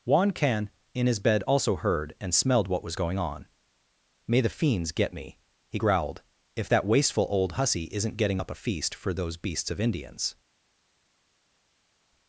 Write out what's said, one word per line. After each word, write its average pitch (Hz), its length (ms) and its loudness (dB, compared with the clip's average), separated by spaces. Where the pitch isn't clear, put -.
Juan 180 280 4
Can, 113 400 0
in 123 100 2
his 120 140 2
bed, 107 240 4
also 131 320 2
heard 82 440 0
and 92 140 -4
smelled 123 340 4
what 90 160 0
was 85 120 -6
going 90 260 0
on. 76 280 -4
"May 117 100 4
the 113 100 2
fiends 98 440 0
get - 200 0
me," 69 260 -12
he - 100 -8
growled, 92 460 0
"if 107 140 -6
that 92 160 2
wasteful 110 460 2
old 95 220 2
hussy 131 320 -2
isn't 104 340 -4
getting 98 200 2
up 92 140 -4
a - 60 -8
feast - 400 -4
for - 180 -4
those 82 240 -4
beasts - 320 -6
of 82 100 -4
Indians! 87 540 -4